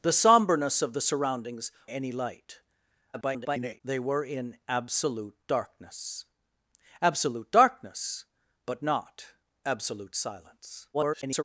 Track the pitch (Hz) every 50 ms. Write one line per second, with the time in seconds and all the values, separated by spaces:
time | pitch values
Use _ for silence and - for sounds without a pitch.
0 | - 170 160 - - 220 233 233 214 180 170 151 143 139 - - 156 127 117 139
1 | - - 151 139 143 135 131 123 110 120 120 113 - - _ - _ - 120 135
2 | 135 127 123 127 127 117 90 - _ - - - _ _ _ _ _ _ _ _
3 | _ _ - 117 107 135 135 127 117 147 143 131 123 123 110 - - 127 135 131
4 | 123 131 139 147 147 127 147 131 123 120 113 _ _ - 127 123 120 120 - -
5 | - 147 120 110 107 104 - _ _ - 143 123 - - _ _ 90 - - -
6 | - - - - - _ _ _ _ _ _ _ _ _ _ - _ - - -
7 | 175 175 160 - - 143 117 117 110 _ - 220 262 240 - - - 98 - -
8 | - - - - - _ _ _ _ _ _ _ _ - 123 117 147 151 147 120
9 | - - _ - - - _ _ _ _ _ _ _ 139 131 110 - - 117 101
10 | 101 92 - - - 117 101 92 85 - - _ - - - - - _ - 147
11 | 151 147 156 - - 135 131 -